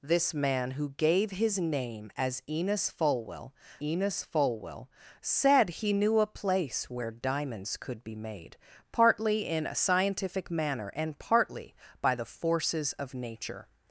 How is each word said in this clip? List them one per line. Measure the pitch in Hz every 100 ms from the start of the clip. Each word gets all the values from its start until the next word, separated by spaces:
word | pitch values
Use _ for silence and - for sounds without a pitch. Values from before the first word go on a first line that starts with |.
"This | 143 170 -
man, | 151 139 131 127
who | 131 147
gave | 139 156 180 214
his | 185 220 196
name | 170 143 123 110 107 -
as | 131 127 -
Enos | 156 190 208 -
Folwell | - 156 127 110 80 127 _ - -
Enos | 151 170 202 -
Folwell, | - 160 139 113 87 71 127 _ - -
said | - - 269 277 190
he | - 214
knew | 202 208 220
a |
place | 214 - 196 185 143 - -
where | 123 113
diamonds | 113 131 139 147 110 95 -
could | - 117
be | 113
made, | 110 110 101 80 - - - _
partly | - 233 226 220 214 -
in | 160 156
a |
scientific | - - 180 196 196 190 196 -
manner, | 165 151 131 101
and | - 156 147
partly | - 233 - 120 80 - - -
by | 135
the | 123
forces | 117 - 165 165 - 160 147
of | - 139
nature. | 127 120 113 - 101 - _ _